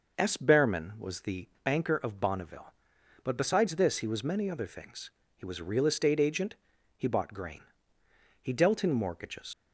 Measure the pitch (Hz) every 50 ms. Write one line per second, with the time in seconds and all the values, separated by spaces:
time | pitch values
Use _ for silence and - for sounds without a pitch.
0 | _ _ _ - 175 208 - - 131 127 151 151 143 117 92 82 80 90 107 113
1 | 104 95 90 - - 107 95 92 87 _ _ _ _ 131 139 160 160 - 160 -
2 | - 120 104 98 101 95 98 95 85 82 - - - - _ _ _ _ _ _
3 | _ _ _ - _ 139 123 120 135 - 180 196 226 180 160 160 190 151 - -
4 | - 107 110 107 113 147 185 208 208 190 175 135 104 - - - - - - -
5 | - - _ _ _ _ _ _ - 92 90 90 82 87 104 123 139 156 143 -
6 | 160 151 147 147 147 151 156 - 185 214 - _ _ _ _ _ _ _ _ _
7 | - 127 113 104 87 - 104 101 92 82 73 - - _ _ _ _ _ _ _
8 | _ _ _ _ _ _ _ _ _ - 127 117 165 190 220 - - 185 143 117
9 | 104 90 85 _ - - - - - - - _ _ _